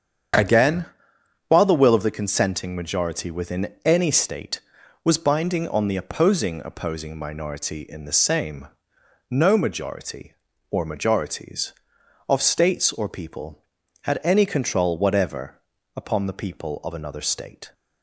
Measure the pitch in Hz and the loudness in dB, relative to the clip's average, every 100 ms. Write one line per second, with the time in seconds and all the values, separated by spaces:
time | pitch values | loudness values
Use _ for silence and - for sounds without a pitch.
0 | _ _ _ - 101 113 135 170 170 _ | _ _ _ 2 6 6 6 0 -6 _
1 | _ _ _ _ _ 165 196 156 131 113 | _ _ _ _ _ 6 6 6 8 6
2 | 107 - 101 - 98 92 90 90 85 92 | 2 -2 -4 0 0 0 -6 -6 -4 -2
3 | 85 80 90 82 87 90 98 - - 175 | -2 -4 -6 -6 -4 -2 -4 -2 2 2
4 | 175 - - 73 - - _ _ - _ | 4 0 0 -8 -8 -12 _ _ -20 _
5 | 160 160 143 151 175 175 165 107 104 95 | 0 2 2 2 0 -2 -2 0 0 -2
6 | - - 175 190 98 82 62 - 85 80 | -6 2 2 4 -2 -4 -10 -6 -6 -4
7 | 78 80 76 76 76 73 - 80 - 76 | -8 -8 -8 -8 -8 -6 -8 -8 -10 -12
8 | 73 - - 160 82 71 69 _ _ _ | -2 0 0 0 -2 -10 -14 _ _ _
9 | _ _ _ 127 170 214 123 87 69 - | _ _ _ 2 4 4 2 -2 -8 -8
10 | - - - _ _ _ _ 95 80 73 | -12 -14 -16 _ _ _ _ -4 -2 -4
11 | 110 107 73 - - - - _ _ _ | 0 0 -2 -10 -10 -8 -10 _ _ _
12 | _ _ - 135 - - 175 - - - | _ _ -2 0 2 2 2 2 -2 -2
13 | 104 - 107 - 76 80 _ _ _ _ | -6 -6 -10 -10 -12 -14 _ _ _ _
14 | - 147 165 196 196 147 123 95 90 82 | -4 -2 2 2 2 0 0 0 0 2
15 | 98 101 87 71 67 _ _ _ _ - | 2 2 0 -4 -10 _ _ _ _ -12
16 | - 104 98 92 98 - 80 73 82 82 | -4 -2 -2 -4 -8 -6 -8 -6 -6 -8
17 | 76 71 - - 50 - - _ _ _ | -8 -6 -6 -6 -10 -16 -20 _ _ _